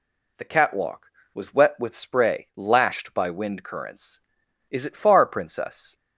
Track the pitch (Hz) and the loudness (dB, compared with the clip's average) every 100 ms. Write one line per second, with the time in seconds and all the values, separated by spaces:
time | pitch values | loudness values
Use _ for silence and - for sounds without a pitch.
0 | _ _ _ _ - 160 147 98 80 - | _ _ _ _ -2 0 2 0 -6 -8
1 | _ _ _ - 95 131 147 - 117 - | _ _ _ -14 -4 4 4 4 -8 -8
2 | - 127 110 82 - - 101 123 110 - | -4 2 2 0 -8 -10 2 2 2 -4
3 | - - 90 85 104 98 - 82 60 - | -8 -6 -4 -6 -8 -8 -12 -14 -14 -16
4 | - - _ _ _ _ _ 131 139 - | -20 -20 _ _ _ _ _ -10 -10 0
5 | 214 185 127 107 82 - - - - _ | 4 6 4 -2 -8 -10 -10 -12 -20 _
6 | _ | _